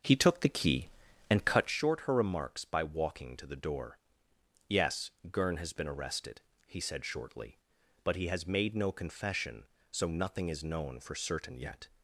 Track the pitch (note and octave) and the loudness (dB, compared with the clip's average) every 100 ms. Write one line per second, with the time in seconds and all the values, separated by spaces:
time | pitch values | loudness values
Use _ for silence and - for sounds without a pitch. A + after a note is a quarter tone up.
0 | - C3+ C3+ - C#3+ - - C2 - - | 6 8 8 6 0 4 2 2 -2 -16
1 | - - - G#2 - A2+ - - D3+ D#3+ | -20 -20 2 2 6 4 2 0 2 2
2 | - B2+ G#2 E2+ C2+ - - D#2+ D#2+ D#2+ | 2 4 4 0 -4 -10 -4 -2 -2 -2
3 | D#2+ - C2 - C2+ C#2 D#2+ C#2 A#1 - | -2 -4 -12 -12 -10 -6 -4 -4 -6 -14
4 | _ _ _ _ _ _ _ G2+ D2 - | _ _ _ _ _ _ _ 2 2 0
5 | - _ F2+ G2 F#2 E2 E2+ - D2+ C#2+ | -10 _ -6 0 0 0 -6 -6 -4 -4
6 | C2+ - - - _ _ _ E2+ - C#2 | -6 -6 -8 -16 _ _ _ -8 -6 -6
7 | - - A#1 A#1+ A1+ - _ _ _ _ | -6 -8 -8 -10 -12 -14 _ _ _ _
8 | - F2 F2 F2+ E2+ G2 G#2+ G#2+ G2 - | -2 0 0 -2 2 2 2 2 0 0
9 | E2+ - G2+ F#2+ - A1 - _ _ - | -6 -4 -4 -2 -6 -10 -18 _ _ -2
10 | F2 E2 F#2+ - F2 D2 D#2+ D#2+ C#2+ B1 | 0 0 -2 -2 -4 -2 -4 -2 -4 -8
11 | - D#2 - D#2+ - B1+ C2 - - _ | -10 -8 -2 -4 -4 -10 -10 -10 -18 _